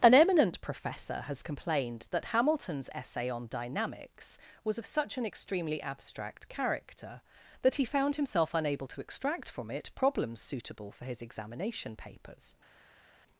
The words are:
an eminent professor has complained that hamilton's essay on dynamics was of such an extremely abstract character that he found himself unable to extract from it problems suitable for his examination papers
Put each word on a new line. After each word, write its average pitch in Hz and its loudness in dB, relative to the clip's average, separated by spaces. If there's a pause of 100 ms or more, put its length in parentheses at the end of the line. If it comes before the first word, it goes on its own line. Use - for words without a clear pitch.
an 240 12
eminent 302 8
professor - -4
has 143 -2
complained 139 -2
that - -2
hamilton's 233 0
essay 123 -4
on 120 -4
dynamics - -6 (240)
was 214 0
of 214 -8
such - -2
an 240 -2
extremely 170 -2
abstract - -8
character 127 -4 (440)
that 254 6
he 277 2
found 277 2
himself 180 0
unable 147 0
to - -10
extract 285 -4
from 113 -8
it 127 -6
problems 160 2
suitable 110 -2
for - -14
his 123 -6
examination 117 -6
papers - -10 (840)